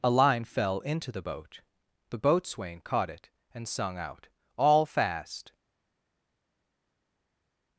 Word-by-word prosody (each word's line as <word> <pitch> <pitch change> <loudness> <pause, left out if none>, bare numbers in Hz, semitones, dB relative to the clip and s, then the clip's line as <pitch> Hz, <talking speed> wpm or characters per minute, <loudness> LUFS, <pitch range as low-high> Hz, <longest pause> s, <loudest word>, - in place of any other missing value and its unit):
A 125 - +5
line 125 -1 +5
fell 95 -3 -1
into 150 0 -4
the 95 -5 -7
boat. 90 - -10 0.5
The 120 - -6
boatswain 110 - 0
caught - - -1
it, - - -15 0.2
and 115 -1 -10
sung 95 -3 -4
out, 85 - -10 0.3
"All 150 +2 +7
fast!" - - -3
120 Hz, 115 wpm, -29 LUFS, 95-145 Hz, 0.5 s, All